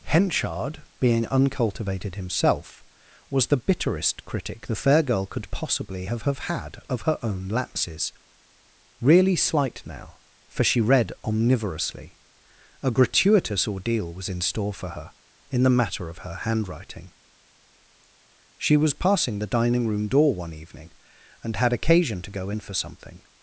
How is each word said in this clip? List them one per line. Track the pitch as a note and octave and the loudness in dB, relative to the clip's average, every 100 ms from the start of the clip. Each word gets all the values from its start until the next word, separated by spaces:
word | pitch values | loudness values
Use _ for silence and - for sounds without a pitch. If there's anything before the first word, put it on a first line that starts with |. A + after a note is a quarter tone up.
Henchard, | - D#3+ G3 - F#2 E2 A#2+ D#3+ - _ | 2 2 2 0 -4 -4 -6 -8 -16 _
being | B2 A#2 A#2 | 2 2 2
uncultivated | C3+ C3+ - A#2 - G2 F#2+ G2 | 2 2 2 0 0 -4 -2 -4
himself, | F#2 F#2 - D#3+ D#2 - - - _ _ - _ | -6 -6 0 2 2 -4 -20 -20 _ _ -20 _
was | C3+ - | -2 2
the | C3+ | 0
bitterest | - F3+ C3 D#2+ - - | 2 0 0 0 -2 -4
critic | - G#2 - - - | -6 -6 -6 -10 -6
the | |
fair | A2 C3+ D3+ | 0 4 4
girl | C#3 G2+ | 4 0
could | G2 - - | 0 -6 -4
possibly | - D#3 - - F#2 | -4 -2 -4 -4 -6
have | F2+ A#2 | -4 -2
have | C#3 C#3 | -2 -2
had | - D#3 D2+ - - | -4 -4 -6 -12 -6
of | B2+ | -2
her | - D3+ | 0 0
own | A2+ F#2+ F#2+ | -2 -4 -2
lapses, | A2+ B2+ - - D#2+ - - _ _ _ _ _ _ _ _ | -2 -2 -4 -6 -4 -8 -8 _ _ _ _ _ _ _ _
really | A#2+ F3 F#3+ | 6 6 6
slight | F3 - D#3 C3+ - | 2 0 0 -2 -6
now, | - C#2 - - _ _ _ | -12 -12 -14 -20 _ _ _
for | - | -2
she | B2 A#2+ | 2 2
read | A2 C3 G2 - | 4 4 2 -4
omnivorously. | - A2 A#2 B2 G#2 D#2 - - C#2 _ _ _ _ _ _ _ | -2 2 4 2 0 -4 -6 -8 -16 _ _ _ _ _ _ _
A | C3+ | 0
gratuitous | A#2+ B2+ - G3 G#3 - G2+ - | 4 4 4 4 4 2 -2 -2
ordeal | F#2+ G#2 A#2 E2+ | -2 -2 -2 -2
was | F2 F#2 | -6 -6
in | F2+ | -4
store | - - G2+ | -2 -2 -4
for | G2+ F2+ | -4 -8
her | D2+ D2+ _ _ _ _ | -8 -12 _ _ _ _
in | B2+ | 2
the | B2+ | 4
matter | B2 A#2 - E2+ | 4 2 -2 -8
of | E2+ | -10
her | F2+ E2+ | -12 -6
handwriting. | A2+ A2+ F#2+ D#2+ - E2 F2 _ _ _ _ _ _ _ _ _ _ _ _ _ _ _ | -2 -2 -2 -8 -12 -14 -16 _ _ _ _ _ _ _ _ _ _ _ _ _ _ _
She | - | 2
was | D3 D3+ | 4 4
passing | - F3+ G3+ - G2+ | 0 0 0 0 -4
the | G2+ | -2
dining | A#2+ A#2+ B2 A2+ | 0 2 2 0
room | G#2 G#2 | -2 2
door | C3+ D3+ | 2 2
one | F#2 E2+ | 0 -6
evening, | D#2 D#2+ F2+ D#2+ - _ _ - - | -10 -14 -16 -18 -20 _ _ -20 -10
and | A#2 | -6
had | A2 A#2+ | 0 0
occasion | A#2 - E3+ D3 F#2+ | 2 4 4 4 -4
to | F2 | -6
go | G2 F#2+ | -6 -4
in | G#2 | -6
for | - | -6
something. | F#2+ D#2 D#2 E2+ F2 _ _ | -8 -8 -12 -16 -18 _ _